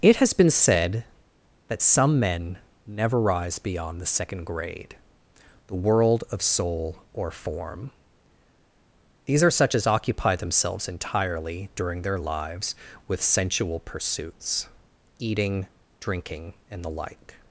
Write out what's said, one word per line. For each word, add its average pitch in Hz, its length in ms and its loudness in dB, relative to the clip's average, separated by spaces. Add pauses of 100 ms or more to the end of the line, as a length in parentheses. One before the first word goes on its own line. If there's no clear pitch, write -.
It 214 140 10
has - 180 4
been 175 160 6
said 98 540 2 (640)
that 107 140 -4
some 143 400 4
men 87 380 -2 (280)
never 113 340 0
rise 90 380 0
beyond 85 420 -6
the 87 60 -6
second 90 380 -4
grade, 85 500 -10 (720)
the 98 80 -10
World 113 560 4
of 104 100 -6
Soul 82 640 -2 (100)
or 90 180 -4
Form. 85 600 -10 (1300)
These 147 180 4
are 170 80 6
such 135 240 4
as 113 140 2
occupy 107 480 2
themselves 90 520 -2
entirely 90 880 -4
during 87 280 -4
their 98 160 -2
lives 78 560 -6 (320)
with 95 160 -2
sensual 92 560 0
pursuits, - 880 -6 (500)
eating, 104 480 -2 (340)
drinking, 85 540 -6 (160)
and 87 160 -12
the 80 60 -4
like. - 480 -12 (120)